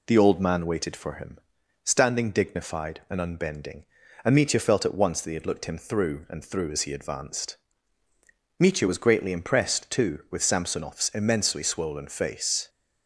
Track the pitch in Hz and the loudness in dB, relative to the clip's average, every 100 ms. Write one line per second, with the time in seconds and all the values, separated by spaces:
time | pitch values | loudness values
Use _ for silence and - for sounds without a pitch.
0 | - 113 101 87 95 90 82 82 - - | 6 8 8 6 2 0 -2 -4 -6 -8
1 | - 73 - - _ _ _ _ - - | -10 -10 -14 -16 _ _ _ _ 0 4
2 | 123 120 113 98 95 87 - 82 78 78 | 4 4 0 0 0 -4 -6 -6 -6 -10
3 | _ 92 87 85 80 76 71 71 - _ | _ -4 -4 -4 -6 -6 -12 -14 -20 _
4 | _ - 113 143 143 117 - 104 - 95 | _ -2 4 4 4 2 4 2 2 2
5 | 98 80 80 80 90 - - 82 - 110 | 0 0 -6 -6 -6 -6 -8 -10 -4 -2
6 | 87 73 - 82 - 98 82 76 - 69 | -2 -4 -10 -14 -6 -4 -4 -4 -6 -8
7 | - 69 71 - - - _ _ _ _ | -8 -8 -8 -10 -10 -14 _ _ _ _
8 | _ _ _ _ _ _ 180 190 95 87 | _ _ _ _ _ _ 4 4 0 2
9 | 117 113 95 90 - 131 98 - - - | 4 4 2 -6 0 0 0 -4 -4 -2
10 | 104 76 _ 87 - 95 87 80 78 - | -2 -2 _ -4 0 0 -2 -6 -8 -6
11 | - 107 104 113 - - - - 80 73 | -6 -2 0 0 0 -2 -6 -4 -4 -6
12 | 71 - 85 - - - - _ _ _ | -10 -4 -4 -4 -4 -4 -6 _ _ _